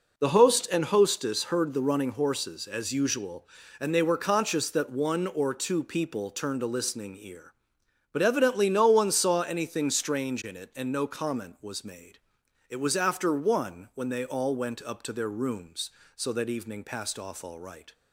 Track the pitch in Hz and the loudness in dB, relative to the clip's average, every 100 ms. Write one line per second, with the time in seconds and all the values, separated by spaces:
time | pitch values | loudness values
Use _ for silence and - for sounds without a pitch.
0 | _ _ 139 185 247 240 - 175 156 208 | _ _ 2 8 8 8 0 0 4 6
1 | 202 - 117 107 - 175 160 135 135 143 | 6 4 -2 -2 -2 0 0 0 2 2
2 | 131 117 143 131 - 82 - 110 113 131 | 0 0 -2 0 -6 -10 -8 -6 -4 0
3 | 139 127 95 85 _ - - - 143 165 | 0 0 -6 -12 _ -20 -20 -8 0 2
4 | 165 165 - 208 214 160 - 160 143 131 | 2 2 2 2 2 -2 0 -2 -2 -2
5 | 151 160 185 156 135 127 - 175 131 170 | 0 0 -2 0 -2 -2 -2 -2 -2 -4
6 | 160 110 101 - 147 135 120 123 120 120 | -2 -4 -6 -4 -4 -2 -2 -2 -4 -6
7 | 101 95 104 87 78 _ _ _ _ _ | -12 -12 -16 -16 -20 _ _ _ _ _
8 | _ 143 202 269 254 202 196 196 226 220 | _ 2 2 4 2 4 2 6 8 8
9 | 202 - 185 175 175 170 160 165 143 131 | 6 2 2 2 0 -4 -4 -2 0 -2
10 | - 143 131 123 104 90 95 131 127 143 | -2 -2 -2 -6 -8 -12 -14 -8 -4 -2
11 | 143 - 156 127 92 - 104 95 104 87 | -4 -4 -4 -4 -8 -14 -12 -10 -12 -16
12 | 87 - _ _ _ _ _ 127 143 185 | -20 -20 _ _ _ _ _ -4 0 2
13 | 185 175 175 147 170 220 107 87 107 - | 2 2 0 2 2 2 0 -8 -14 -6
14 | 127 123 127 135 131 131 120 117 120 113 | -4 -2 -4 -2 0 0 -2 -4 -10 -10
15 | - 117 110 104 131 107 85 - - _ | -8 -4 -4 -2 -4 -4 -8 -10 -10 _
16 | - - 131 117 117 117 104 104 98 120 | -20 -8 -4 -2 -2 -4 -6 -10 -8 -8
17 | 104 - 98 95 90 85 90 82 78 _ | -6 -8 -10 -12 -12 -12 -14 -16 -20 _
18 | _ | _